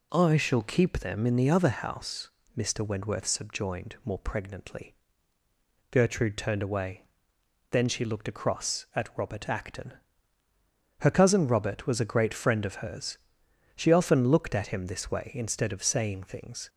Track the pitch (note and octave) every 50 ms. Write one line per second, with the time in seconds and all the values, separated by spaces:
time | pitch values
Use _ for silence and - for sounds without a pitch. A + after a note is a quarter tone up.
0 | _ _ - E3+ F3+ D#3+ D#3 D3+ - - D3 A#2+ G#2+ - - - F#3 F3 - -
1 | - F#2 F#2+ G2+ A2+ B2 A#2+ B2 B2+ C3+ E3 F#3+ F3+ C#3+ G#2+ - - - - -
2 | - - - - - - _ _ _ _ _ A#2+ G#2 - - - G#2+ G#2 G2+ F#2+
3 | G2 G#2 G2+ G2 - - - - G#2+ G#2 - - G#2+ F#2+ F2+ F2 F2+ - - -
4 | _ A2 F#2+ - _ - - A2 F#2+ G2 G2+ F2+ - - - - - - _ _
5 | _ _ _ _ _ _ _ _ _ _ _ _ _ _ _ _ _ _ - C3
6 | A#2+ A2+ - - B2 G#2+ G#2 - - A#2 G#2+ G2+ G2+ F#2+ G#2 G2 F#2 F#2 F#2+ -
7 | _ _ _ _ _ _ _ _ _ _ _ _ _ _ - B2 A#2+ A#2+ - -
8 | B2 A2+ A2 G#2 - B2 - - - A#2+ F#2 - - - - - - _ _ -
9 | A2+ - _ - G#2 - A2 G#2 - - A#2 G#2 - - - - - B2 - _
10 | _ _ _ _ _ _ _ _ _ _ _ _ _ _ _ _ _ _ _ _
11 | - D3 - - F#3 F#3+ G3 G3+ D#3 A#2+ A#2+ G#2+ G2 G2+ G#2 - - C#3+ B2 A2+
12 | A#2 G#2 - A#2+ A2 G#2 - - - C3+ A2+ G#2+ G2+ G2 - - - F2+ - -
13 | - - - _ _ _ _ _ _ _ _ _ _ _ _ - - D#3+ E3 F3+
14 | E3+ - E3 C3+ B2 B2 D3 D#3+ - - - G#2 G2 - - G2 F#2 F#2 F#2+ -
15 | - - F#2+ F#2 - - - B2+ A#2 G#2 - - A#2 G#2 G2+ F#2 - - - B2+
16 | A2 G#2 G2 F#2 F#2+ - - - - - A#2+ - - - _